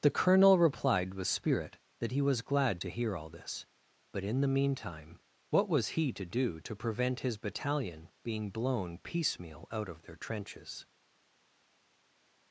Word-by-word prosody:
The 145 - +6
Colonel 190 +1 +8
replied 135 - +3
with 95 -1 -3
spirit - - 0 0.2
that 115 - -2
he 140 +3 +1
was 140 -4 +2
glad 130 -9 +1
to 90 0 -4
hear 115 -3 -2
all 80 0 -8
this, 85 0 -8 0.5
but 100 - -3
in 115 +7 0
the 140 - +3
meantime 110 - -1 0.3
what - - +4
was - - +1
he 145 -7 +2
to 95 - -6
do 110 -3 -1
to 105 +5 -8
prevent 120 +2 -1
his 125 -4 -1
battalion 105 - -3
being 110 -3 -3
blown 110 -6 -2
piecemeal 90 - -3
out 105 -3 -3
of 85 -1 -11
their 80 - -14
trenches? 105 -3 -8
110 Hz, 160 wpm, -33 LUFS, 90-135 Hz, 0.5 s, Colonel